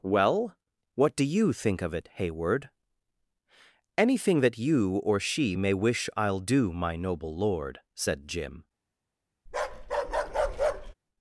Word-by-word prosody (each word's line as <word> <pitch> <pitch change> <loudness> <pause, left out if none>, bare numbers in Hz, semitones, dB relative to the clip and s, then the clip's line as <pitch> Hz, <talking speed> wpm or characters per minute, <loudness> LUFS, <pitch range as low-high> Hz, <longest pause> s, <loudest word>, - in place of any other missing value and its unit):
'Well, 105 - +3 0.4
what 140 +5 +4
do 140 - +2
you 200 +11 +3
think 100 -6 -1
of - - -3
it, - - -6
Hayward?' 85 -1 -2 1.3
'Anything 205 - +4
that 120 -2 +4
you 110 -7 +2
or 100 0 +2
she 95 -1 +1
may 95 +1 +1
wish 115 +5 +1
I'll 100 -3 0
do, 115 0 +2
my 85 -1 -3
noble 80 -3 -5
lord,' 105 +3 -2
said 70 +1 -2
Jim. - - -7
100 Hz, 120 wpm, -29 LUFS, 90-140 Hz, 1.3 s, what